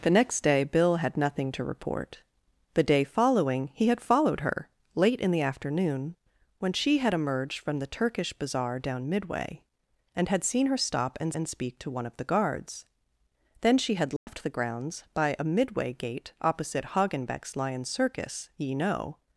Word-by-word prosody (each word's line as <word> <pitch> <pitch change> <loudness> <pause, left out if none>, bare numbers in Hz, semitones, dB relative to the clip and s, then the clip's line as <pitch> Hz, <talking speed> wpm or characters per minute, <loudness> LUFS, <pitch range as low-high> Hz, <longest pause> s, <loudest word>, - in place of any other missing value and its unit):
The 165 - +3
next 220 +8 +5
day 145 -4 +5
Bill 170 +4 +4
had 165 - -1
nothing 145 -2 0
to - - -4
report. - - -6 0.5
The - - +6
day 150 -3 +5
following 140 - +3
he 225 - +2
had 240 0 +3
followed 245 +6 +4
her, - - -3 0.3
late 240 +1 +4
in 190 - +2
the 170 -4 +2
afternoon, 145 +2 -2 0.4
when 185 -1 -1
she 290 +9 +4
had 240 -7 +2
emerged 140 -4 -1
from 150 -1 -3
the 135 -1 -4
Turkish 230 -1 -1
bazaar 130 -3 -3
down 130 0 -4
Midway, 190 -2 -3 0.5
and 175 +1 +1
had 195 -3 +1
seen 260 +2 +3
her 270 -1 +2
stop 140 - 0
and 160 -1 -2
and 160 0 -3
speak 125 -3 -6
to 150 - -8
one 125 -2 -5
of 120 - -10
the - - -7
guards, - - -1 0.8
then 240 +3 +6
she 250 -4 +1
had 150 -6 -1
left 145 - -9
the 155 - -3
grounds 120 +6 -4
by 150 -3 +2
a 140 - -2
Midway 205 - +1
gate 125 0 -8
'opposite 160 -4 0
Hagenbeck's 160 -12 -1
lion 130 -1 -3
circus, 260 - -2
ye 135 -3 -4
know.' 155 -1 -2
155 Hz, 180 wpm, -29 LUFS, 135-195 Hz, 0.8 s, The